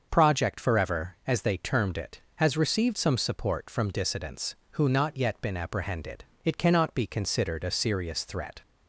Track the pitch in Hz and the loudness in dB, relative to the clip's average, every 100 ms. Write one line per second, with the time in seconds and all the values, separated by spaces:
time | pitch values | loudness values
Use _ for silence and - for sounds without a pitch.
0 | _ - 151 147 107 - - 110 92 85 | _ 6 6 4 0 0 2 2 2 0
1 | 85 - - 123 113 95 - 127 101 85 | -4 -8 -2 0 0 -2 0 0 0 -2
2 | - - _ - 160 147 151 - 240 214 | -8 -16 _ 0 0 2 0 2 0 0
3 | 160 123 - 101 120 80 - - 104 95 | 0 2 -2 -2 -2 -2 -2 -2 0 0
4 | 90 - 78 67 - - _ - 143 131 | -2 -4 -8 -8 -10 -10 _ 0 2 2
5 | 151 135 120 - 110 92 85 98 92 87 | 0 0 -2 0 -4 -4 -2 -2 -2 -4
6 | - - - _ 165 147 175 170 160 - | -6 -12 -18 _ -4 2 4 4 4 0
7 | 107 113 98 - 90 80 90 - 117 98 | -2 -2 -2 0 -2 -2 -4 -2 0 0
8 | 85 - - 87 80 - _ _ | -2 -6 -6 -8 -8 -12 _ _